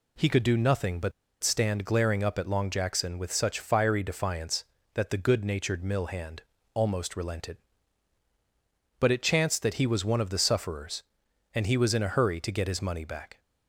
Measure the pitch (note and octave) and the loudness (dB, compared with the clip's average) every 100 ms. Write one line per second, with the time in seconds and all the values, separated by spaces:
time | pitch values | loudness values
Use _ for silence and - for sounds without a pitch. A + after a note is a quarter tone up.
0 | _ - D#3+ C3 A#2 A#2 A#2+ C3+ G2 F2 | _ 0 4 4 4 4 4 2 0 -2
1 | G2 - _ _ - - A2 G#2 G2 A2+ | -4 -6 _ _ -2 2 0 0 0 2
2 | A2+ G2+ G2+ G2+ F#2 G2 G2 G2 F#2 - | 4 2 0 -2 -2 -2 0 -2 -2 -2
3 | F2+ F2 F2+ - A2 - - A2 A2 G#2 | -4 -6 -4 -2 -2 -4 0 2 4 2
4 | F#2+ - G2 E2+ D#2+ - - _ _ - | -2 -4 -4 -4 -4 -6 -6 _ _ -6
5 | G#2+ G2+ G#2+ B2 G#2 G2+ - F2+ F#2+ G2+ | -2 0 2 2 2 -2 -2 -4 -2 -4
6 | F2+ F#2 E2 E2 _ _ _ A2+ A2 F#2 | -4 -6 -10 -14 _ _ _ 0 0 0
7 | F2 - E2+ E2+ - E2+ _ _ _ _ | -4 -6 -6 -6 -10 -14 _ _ _ _
8 | _ _ _ _ _ _ _ _ _ _ | _ _ _ _ _ _ _ _ _ _
9 | B2+ B2 - D#3+ D#3+ - A2+ - C3 A2+ | 2 2 2 2 2 0 -2 0 2 2
10 | G2 A#2 G2 F#2+ - A2+ - D2+ D2 - | 2 0 0 0 0 0 -2 -8 -8 -12
11 | _ _ _ _ _ A#2 G#2 B2+ A#2 A2+ | _ _ _ _ _ -4 0 2 2 2
12 | G2 C3+ A2+ E2+ - G2+ F#2+ F2+ F#2+ E2+ | 0 2 2 0 -4 -2 -2 -2 -4 -6
13 | D#2 D2+ - - _ _ | -8 -12 -12 -20 _ _